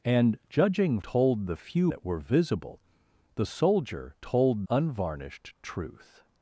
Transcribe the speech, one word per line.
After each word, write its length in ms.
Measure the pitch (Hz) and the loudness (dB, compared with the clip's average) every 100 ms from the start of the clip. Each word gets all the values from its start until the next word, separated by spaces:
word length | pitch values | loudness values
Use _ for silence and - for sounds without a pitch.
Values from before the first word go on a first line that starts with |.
And, 360 | 120 123 120 107 _ | 2 4 4 2 _
judging 500 | - 202 190 185 110 | 2 2 2 0 0
told 440 | - 123 131 117 | 0 2 2 2
the 120 | 92 82 | -2 -6
few 340 | - 170 180 | -4 0 0
that 180 | - | -2
were 140 | 90 82 | -6 -6
visible, 600 | 73 139 170 92 - - _ _ _ _ _ - | 0 0 2 -4 -6 -18 _ _ _ _ _ -6
the 100 | 101 | -6
soldier 680 | - 170 208 123 73 65 - | 0 2 2 -2 -10 -12 -16
told 440 | - 123 131 110 95 | -2 2 2 2 0
unvarnished 840 | 123 160 113 87 73 69 - - _ | 0 0 -2 -4 -4 -10 -14 -20 _
truth. 640 | - - 76 - - _ _ _ | -10 -8 -8 -12 -20 _ _ _